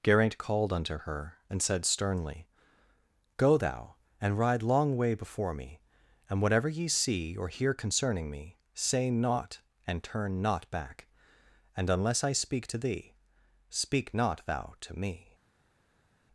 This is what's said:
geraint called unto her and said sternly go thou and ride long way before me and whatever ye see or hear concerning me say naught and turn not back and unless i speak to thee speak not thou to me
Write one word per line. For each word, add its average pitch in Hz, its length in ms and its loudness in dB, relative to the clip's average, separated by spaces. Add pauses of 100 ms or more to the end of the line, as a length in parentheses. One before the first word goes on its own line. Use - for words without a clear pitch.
geraint 107 340 6
called 107 360 0
unto 80 260 -2
her 76 380 -8 (120)
and 95 120 -2
said 92 240 0
sternly 82 640 -2 (880)
go 147 200 6
thou 65 380 -4 (240)
and 101 180 2
ride 117 260 2
long 135 340 2
way 120 160 2
before 101 400 -4
me 69 260 -10 (500)
and 98 120 2
whatever 110 280 4
ye 160 180 -4
see 90 480 0
or 95 140 -4
hear 131 240 0
concerning 101 560 -2
me 73 280 -12 (160)
say 127 380 0
naught 120 480 0 (260)
and 85 180 -2
turn 98 380 -2
not 101 300 0
back - 360 -8 (680)
and 92 140 0
unless 98 340 2
i 139 80 0
speak 131 360 -2
to - 100 -6
thee 113 380 -4 (540)
speak - 460 -2
not 107 320 0
thou 65 360 -6
to - 120 -14
me 90 360 -6 (1040)